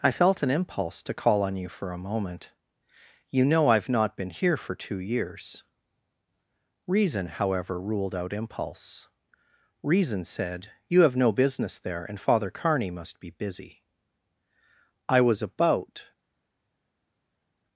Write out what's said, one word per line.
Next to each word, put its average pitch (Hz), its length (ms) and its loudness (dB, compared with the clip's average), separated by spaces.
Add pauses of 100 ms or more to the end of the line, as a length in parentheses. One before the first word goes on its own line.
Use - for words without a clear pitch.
I 139 60 4
felt 180 360 4
an 127 80 2
impulse 131 520 -2
to - 100 -6
call 104 300 2
on 98 140 -2
you 90 100 -6
for 90 240 -8
a 90 160 -8
moment, 98 460 -6 (760)
you 131 140 4
know 151 240 4
I've 110 200 4
not 110 280 0
been 92 120 -4
here 165 280 0
for - 180 -6
two - 240 -6
years. 101 640 -6 (1200)
Reason, 170 400 2
however, 92 540 -2
ruled 98 340 -2
out 92 180 -4
impulse. - 760 -8 (760)
Reason 143 420 2
said, 90 460 -6 (160)
'You 180 140 4
have 131 160 6
no 123 160 4
business 127 460 0
there 87 260 -6
and 101 160 -10
Father 110 300 2
Carney 131 400 0
must 87 280 -10
be 87 120 -14
busy.' - 520 -8 (1300)
I 127 140 4
was 117 180 2
about 113 640 -2 (1700)